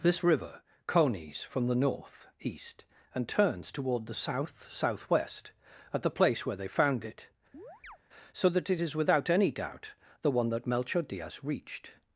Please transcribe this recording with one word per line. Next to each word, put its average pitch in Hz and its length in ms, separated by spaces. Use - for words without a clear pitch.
This 175 220
river 139 400
conies 101 560
from 123 240
the 123 80
north - 500
east - 460
and 123 160
turns 127 420
toward 123 360
the 117 80
south - 560
southwest - 800
at 135 80
the 165 80
place 151 340
where 110 120
they 95 120
found 139 380
it, - 220
so - 160
that 175 220
it 170 120
is 160 140
without 156 340
any 180 220
doubt - 440
the 147 80
one 120 200
that 117 160
Melchor 127 360
Diaz 87 400
reached. - 520